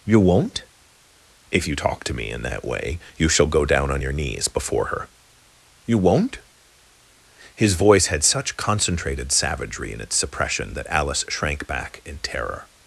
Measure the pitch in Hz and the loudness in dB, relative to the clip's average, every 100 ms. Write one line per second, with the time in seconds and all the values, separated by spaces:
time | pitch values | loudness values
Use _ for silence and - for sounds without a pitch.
0 | - 110 90 92 214 - - _ _ _ | 4 6 6 4 2 -6 -12 _ _ _
1 | _ _ _ _ _ - - 71 - 64 | _ _ _ _ _ -2 -2 -4 -4 -4
2 | - 60 53 58 58 52 - 58 - 87 | -6 -6 -6 -6 -6 -6 -6 -6 -6 -8
3 | - - 78 - 73 76 73 71 69 69 | -12 -2 0 4 4 4 4 2 2 -2
4 | 67 69 69 50 - - - 57 - - | -4 -4 -4 -4 -4 -4 -2 -2 -2 -6
5 | - _ _ _ _ _ _ _ - 113 | -10 _ _ _ _ _ _ _ 0 4
6 | 90 123 240 - _ _ _ _ _ _ | 6 4 2 -4 _ _ _ _ _ _
7 | _ _ _ _ - - 107 90 101 98 | _ _ _ _ -20 0 2 6 8 8
8 | - 78 - 135 - - - 107 - 87 | 6 2 0 0 -4 -4 -2 0 0 -2
9 | - 67 64 - 69 - 60 - 55 53 | -4 -6 -2 -2 -2 -4 -8 -8 -10 -10
10 | 53 - - - 67 - 50 60 - 80 | -4 -4 -4 -4 -4 -2 -6 -8 -4 -2
11 | 71 69 - - 76 71 - 67 - - | -2 -4 -6 -4 -4 -4 -6 -6 -8 -14
12 | - 73 - 65 58 - - _ | -16 -12 -8 -6 -6 -8 -14 _